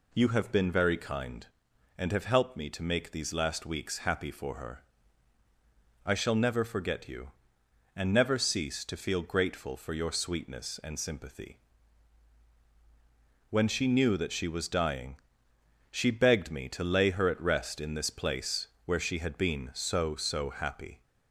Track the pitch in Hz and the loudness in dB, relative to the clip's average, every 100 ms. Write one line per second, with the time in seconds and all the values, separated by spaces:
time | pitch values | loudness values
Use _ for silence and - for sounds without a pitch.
0 | _ - 120 113 95 101 92 90 87 85 | _ 2 4 4 2 2 4 4 4 2
1 | - 71 64 60 - _ _ _ _ - | -2 -6 -6 -10 -16 _ _ _ _ -6
2 | 90 98 95 127 127 - 76 - 85 87 | -2 -2 4 4 4 -4 -8 -6 0 0
3 | - 80 73 82 80 - 82 78 - - | -2 -6 -4 0 0 -2 -4 -6 -4 -4
4 | 92 80 73 - 69 - 60 - _ _ | -2 -2 -4 -8 -8 -8 -10 -12 _ _
5 | _ _ _ _ _ _ _ _ _ _ | _ _ _ _ _ _ _ _ _ _
6 | - 101 120 110 120 117 113 101 87 80 | -2 0 2 4 2 2 -2 -2 -4 -6
7 | - 62 64 _ _ _ _ _ _ - | -8 -12 -14 _ _ _ _ _ _ -2
8 | 95 107 127 127 - 101 71 - - 90 | 4 6 6 2 0 0 -4 -6 -10 -8
9 | - 90 80 95 92 - 67 65 - 80 | -2 -2 0 2 2 -2 -10 -10 -6 -4
10 | 80 - - 85 - 64 - - 76 76 | -2 -4 -4 -4 -4 -10 -10 -10 -8 -8
11 | - 71 71 - - - _ _ _ _ | -6 -8 -10 -14 -16 -16 _ _ _ _
12 | _ _ _ _ _ _ _ _ _ _ | _ _ _ _ _ _ _ _ _ _
13 | _ _ _ _ _ 107 110 - 131 127 | _ _ _ _ _ 2 4 2 4 6
14 | 131 92 82 - 87 82 - 90 82 65 | 6 4 0 -2 -2 -2 0 2 2 0
15 | 64 67 _ _ _ _ _ _ _ - | -8 -14 _ _ _ _ _ _ _ 0
16 | 123 117 127 117 - 73 65 - 87 92 | 0 6 6 6 4 -8 -8 -4 2 4
17 | 98 92 92 - 85 76 - - 76 76 | 4 4 2 2 2 0 -2 -8 -6 -4
18 | 73 - 85 65 - - - _ - 85 | -4 -2 -4 -2 -4 -6 -8 _ -2 -2
19 | - 87 82 76 92 73 64 - - 90 | 0 -4 -4 -2 -2 -2 -6 -8 -2 0
20 | 80 76 - 78 71 - 73 - - - | 0 -2 -4 -2 -4 -4 -6 -6 -16 -16
21 | _ _ _ | _ _ _